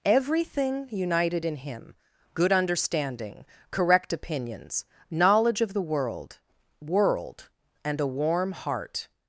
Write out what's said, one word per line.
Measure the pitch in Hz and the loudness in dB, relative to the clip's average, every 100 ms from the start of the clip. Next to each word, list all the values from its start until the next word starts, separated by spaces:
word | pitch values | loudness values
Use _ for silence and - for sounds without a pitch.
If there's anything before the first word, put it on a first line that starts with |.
"Everything | 196 247 262 320 330 - 269 269 269 | 4 2 4 -2 0 -2 -2 -2 -4
united | 202 175 170 170 170 | -4 0 2 2 0
in | 160 147 | -2 -4
him; | 139 117 - - _ _ _ | -8 -10 -14 -20 _ _ _
good | - 180 | 0 2
understanding, | 190 185 175 - 160 139 120 104 - - - _ | 4 2 -2 0 -2 -2 -6 -10 -10 -20 -20 _
correct | - 175 180 - | -2 4 4 4
opinions, | 156 - 147 120 98 73 - - _ _ | -8 -4 -4 -4 -8 -8 -10 -10 _ _
knowledge | 160 180 214 233 208 | 2 4 6 4 0
of | 214 | -2
the | 196 | -2
world | 165 151 127 87 71 - _ _ _ _ | -2 -2 -2 -4 -10 -16 _ _ _ _
world, | 147 185 196 95 78 - - _ _ _ | -2 2 4 2 -4 -14 -20 _ _ _
and | 151 147 | -4 0
a | 143 | 0
warm | 131 151 170 190 | 0 0 2 -2
heart. | 180 - 120 - - - _ | -4 -4 -4 -4 -10 -12 _